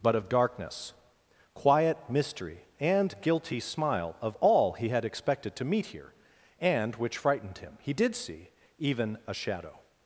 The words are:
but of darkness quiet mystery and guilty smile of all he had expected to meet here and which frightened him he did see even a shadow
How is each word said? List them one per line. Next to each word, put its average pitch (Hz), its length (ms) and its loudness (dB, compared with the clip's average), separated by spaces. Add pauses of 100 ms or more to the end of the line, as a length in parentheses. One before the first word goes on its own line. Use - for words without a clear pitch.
but 113 140 4
of 98 140 -2
darkness 120 640 0 (600)
quiet 156 440 4 (120)
mystery 98 560 -4 (140)
and 190 420 2
guilty 156 380 0
smile 110 640 -2
of 110 160 -2
all 160 360 6
he 113 160 -4
had 117 160 0
expected - 520 -4
to 131 80 -4
meet 196 220 0
here 71 260 -16 (460)
and 120 360 0
which 117 220 -2
frightened 107 400 0
him - 240 -14
he 139 120 -4
did 220 220 2
see 82 360 -12 (260)
even 117 400 0 (100)
a 104 60 -6
shadow 87 460 -6 (260)